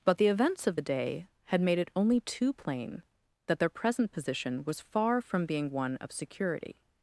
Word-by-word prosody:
But 185 -2 +5
the 210 - +7
events 245 - +2
of 190 -7 +2
the 150 - -2
day 140 +6 -2 0.2
had 185 -1 +2
made 175 -1 +4
it 175 - -1
only 235 +5 +5
too 250 +3 0
plain 135 - -7 0.4
that 170 -3 +2
their 170 - +4
present 230 +4 0
position 130 -3 -3
was 155 -2 -4
far 230 - +2
from 185 -7 -1
being 145 -3 -1
one 130 -1 -2
of - - -12
security. - - -5
175 Hz, 195 wpm, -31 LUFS, 145-220 Hz, 0.4 s, the